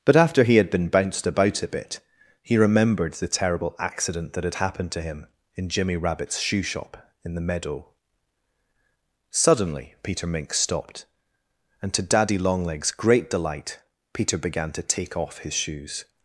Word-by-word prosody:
But 140 - +7
after 165 -5 +7
he 120 0 +5
had 105 -6 +7
been 90 -2 0
bounced 95 +1 +2
about 100 0 +2
a - - -2
bit - - -7 0.4
he 120 - +2
remembered 110 -6 +4
the - - -5
terrible 90 -2 -1
accident 85 -1 -3
that 90 - -5
had 90 - -3
happened 95 -2 -3
to 85 - -5
him 80 -1 -9 0.3
in 90 0 -6
Jimmy 90 0 -1
Rabbit's 85 -1 -3
shoe 100 -2 0
shop - - -8 0.2
in 85 - -7
the 85 - -5
meadow. 85 0 -5 1.4
Suddenly 75 -9 +3
Peter 85 - -4
Mink 80 -4 -5
stopped. - - -1 0.7
And 95 -1 -7
to 110 - +3
Daddy 105 +2 +3
Longlegs' 90 -5 -1
great 120 +2 +3
delight 75 -3 -4 0.3
Peter - - 0
began 80 -2 -4
to - - -6
take - - -2
off - - -5
his - - -8
shoes. 75 -2 -4
90 Hz, 165 wpm, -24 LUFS, 85-100 Hz, 1.4 s, But